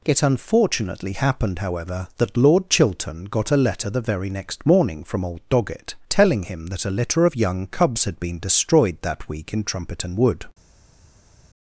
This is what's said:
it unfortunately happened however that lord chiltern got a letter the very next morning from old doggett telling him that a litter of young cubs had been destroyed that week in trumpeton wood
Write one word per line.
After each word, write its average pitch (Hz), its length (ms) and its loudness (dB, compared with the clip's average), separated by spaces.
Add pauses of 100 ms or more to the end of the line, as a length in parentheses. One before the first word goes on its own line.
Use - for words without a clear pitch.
it - 200 2
unfortunately 135 880 0
happened 107 460 0
however 90 480 -4 (100)
that 113 200 0
lord 156 320 4
chiltern 90 560 0
got 107 260 -2
a 147 60 4
letter 117 320 0
the 117 120 -2
very 98 300 -4
next - 340 -10
morning 127 380 4
from 95 200 -6
old 87 260 -10
doggett 110 460 -2 (140)
telling 165 340 4
him 85 240 -8
that 92 180 -8
a 104 40 -2
litter 117 360 0
of 170 120 2
young 92 320 0
cubs 135 380 0
had 92 140 -4
been 87 200 -6
destroyed 98 640 2
that 82 260 -6
week 78 240 -8
in 107 100 -2
trumpeton 90 520 -6
wood 107 340 2 (1120)